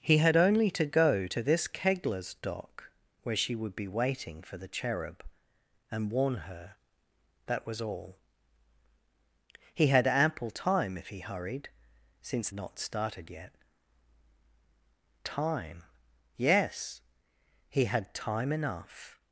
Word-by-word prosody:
He 155 -2 +7
had 160 +1 +6
only 200 +5 +6
to 165 -2 +1
go 145 - +4
to 115 +5 -3
this 155 +6 +3
Kegler's 180 - -1
dock - - -9 0.3
where - - -2
she 120 - +1
would 110 -4 -6
be 105 - -5
waiting 115 - -2
for - - -12
the - - -12
Cherub, - - -4 0.7
and 110 -1 -3
warn 130 +2 +2
her. 90 -1 -12 0.7
That - - -3
was 115 0 -5
all. 110 -2 -7 1.6
He 155 - +5
had 130 -2 +6
ample 140 -4 +3
time 180 - 0
if 85 - -11
he 100 - -10
hurried, 95 +9 -7 0.5
since 115 -4 -2
not 100 - -10
started 105 -6 -4
yet. - - -13 1.7
Time! 115 - -4 0.5
Yes, - - +2 0.7
he 135 - +3
had 115 -5 -2
time 115 +6 -2
enough. 100 - -6
120 Hz, 125 wpm, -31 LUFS, 100-155 Hz, 1.7 s, He